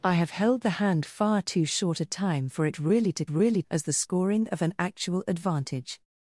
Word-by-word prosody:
I 185 -2 +4
have 170 -2 +2
held 235 +6 +2
the 205 -5 0
hand 180 -8 +2
far 210 -2 +1
too 175 -2 +1
short 165 +2 0
a 165 - -1
time 155 -6 -2
for 155 +4 -1
it 155 +3 -3
really 195 +6 +3
to 155 +1 -3
really 195 +6 +3
as 165 -3 -1
the 150 - -2
scoring 195 +8 +2
of 175 - -5
an 165 +1 0
actual 180 +1 -2
advantage." 150 -8 -4
180 Hz, 210 wpm, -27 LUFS, 155-200 Hz, -, I